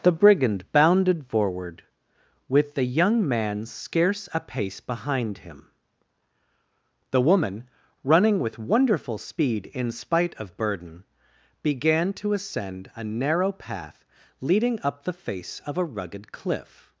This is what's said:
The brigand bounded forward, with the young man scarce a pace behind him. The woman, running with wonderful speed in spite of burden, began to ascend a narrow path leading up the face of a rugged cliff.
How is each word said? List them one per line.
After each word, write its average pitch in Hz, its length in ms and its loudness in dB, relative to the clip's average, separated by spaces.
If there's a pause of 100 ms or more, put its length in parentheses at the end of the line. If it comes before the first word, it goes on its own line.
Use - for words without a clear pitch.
The 185 80 6
brigand 151 600 4
bounded 170 560 4
forward, 90 560 -2 (680)
with 143 240 2
the 131 120 0
young 175 420 2
man 110 400 -2
scarce - 680 -2
a 160 60 -2
pace 107 400 -6
behind 117 600 -4
him. 78 280 -16 (1400)
The 127 100 4
woman, 127 480 2 (340)
running 190 360 4
with 117 180 -2
wonderful 151 600 0
speed 117 480 -2
in 123 240 -4
spite 175 480 -2
of 98 180 -10
burden, 92 460 -4 (580)
began 156 520 0
to 208 200 -4
ascend 98 600 -6
a 113 80 -8
narrow 143 480 -2
path 92 520 -10 (360)
leading 208 420 0
up - 220 -4
the 180 100 -4
face - 540 -8
of 147 100 -6
a 180 80 0
rugged 101 460 -8
cliff. - 580 -8 (100)